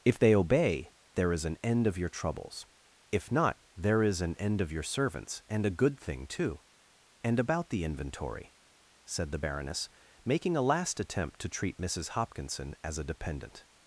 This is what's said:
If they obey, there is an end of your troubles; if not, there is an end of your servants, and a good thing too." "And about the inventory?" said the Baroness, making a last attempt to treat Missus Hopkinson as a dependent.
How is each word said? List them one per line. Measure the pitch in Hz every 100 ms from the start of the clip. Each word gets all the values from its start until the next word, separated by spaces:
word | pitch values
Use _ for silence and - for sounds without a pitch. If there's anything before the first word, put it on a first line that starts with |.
If | - 120
they | 117
obey, | 104 85 139 147 73 - - _
there | - 90
is | 85
an | 80 82
end | 117 117
of | 110 87
your | 87
troubles; | - 85 73 - - - _ _ _ _
if | 98 -
not, | 131 151 - - -
there | 101 110
is | 107 90
an | 85 82
end | 104 104
of | 82
your | 80
servants, | 76 - 139 - - - -
and | 107
a | 104
good | 87 135 139
thing | - 67
too." | 67 - 151 73 _ _ _ _ _ _
"And | 117 117
about | 123 165 170
the | 104
inventory?" | 80 71 71 - 71 52 - _ _ _ _ _
said | - - 80
the | 73
Baroness, | 73 71 69 - - - - -
making | 117 156 185 160
a | 127
last | 160 180 -
attempt | 101 - 76 -
to | -
treat | - 98 -
Missus | 87 90 80
Hopkinson | - 117 - 69 - 69 -
as | 80 78
a |
dependent. | 71 - - 71 53 - - _